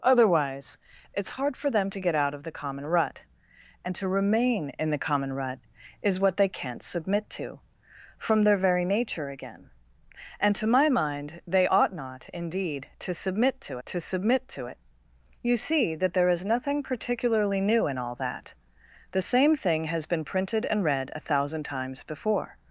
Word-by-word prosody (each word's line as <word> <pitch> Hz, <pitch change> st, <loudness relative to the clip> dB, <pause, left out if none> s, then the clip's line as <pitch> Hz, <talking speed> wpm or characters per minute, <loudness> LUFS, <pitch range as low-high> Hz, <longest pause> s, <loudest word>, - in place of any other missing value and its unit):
Otherwise 165 Hz, -, +3 dB, 0.3 s
it's 200 Hz, +4 st, -3 dB
hard 275 Hz, 0 st, -1 dB
for 285 Hz, -, -1 dB
them 210 Hz, -6 st, +1 dB
to 195 Hz, 0 st, -5 dB
get 175 Hz, -4 st, 0 dB
out 145 Hz, -1 st, +1 dB
of 145 Hz, 0 st, -10 dB
the 165 Hz, -, -7 dB
common 140 Hz, -2 st, -7 dB
rut; 170 Hz, +3 st, 0 dB, 0.6 s
and 180 Hz, -, -3 dB
to 190 Hz, +1 st, -2 dB
remain 200 Hz, -, +1 dB
in 155 Hz, -, 0 dB
the 150 Hz, -, 0 dB
common 140 Hz, -2 st, -1 dB
rut 130 Hz, -1 st, -5 dB, 0.4 s
is 195 Hz, -2 st, +3 dB
what 195 Hz, -1 st, +2 dB
they 200 Hz, -1 st, +4 dB
can't 125 Hz, -9 st, -7 dB
submit 190 Hz, +5 st, +2 dB
to, -, -, -6 dB, 0.6 s
from 220 Hz, -1 st, +2 dB
their 210 Hz, -1 st, +5 dB
very 180 Hz, -2 st, +2 dB
nature 190 Hz, -, -1 dB
again, 135 Hz, -1 st, -12 dB, 0.7 s
and 205 Hz, 0 st, +3 dB
to 215 Hz, -, +4 dB
my 260 Hz, +7 st, +5 dB
mind 150 Hz, -, -2 dB
they 185 Hz, +1 st, +3 dB
ought 190 Hz, -, +4 dB
not, 130 Hz, -6 st, -10 dB
indeed, 170 Hz, -4 st, -5 dB
to 180 Hz, -, -3 dB
submit 220 Hz, +10 st, +1 dB
to 125 Hz, -, -5 dB
to 180 Hz, -, -4 dB
submit 220 Hz, +10 st, 0 dB
to 130 Hz, -, -6 dB
it. 120 Hz, -, -10 dB, 0.6 s
You 240 Hz, 0 st, +2 dB
see 235 Hz, -, +4 dB
that 185 Hz, +1 st, 0 dB
there 180 Hz, -1 st, +3 dB
is 175 Hz, +1 st, +1 dB
nothing 280 Hz, +7 st, 0 dB
particularly 230 Hz, -5 st, 0 dB
new 215 Hz, +4 st, +2 dB
in 135 Hz, -3 st, -3 dB
all 120 Hz, -1 st, -5 dB
that. 125 Hz, 0 st, -6 dB, 0.6 s
The 190 Hz, -1 st, +2 dB
same 290 Hz, +5 st, +6 dB
thing 165 Hz, -, 0 dB
has 160 Hz, 0 st, -3 dB
been 165 Hz, -2 st, -1 dB
printed 190 Hz, +7 st, -1 dB
and 210 Hz, -4 st, 0 dB
read 135 Hz, -3 st, 0 dB
a 155 Hz, -, -10 dB
thousand 145 Hz, +1 st, 0 dB
times 130 Hz, -1 st, -5 dB
before. 205 Hz, +8 st, -3 dB
185 Hz, 180 wpm, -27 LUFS, 150-215 Hz, 0.7 s, same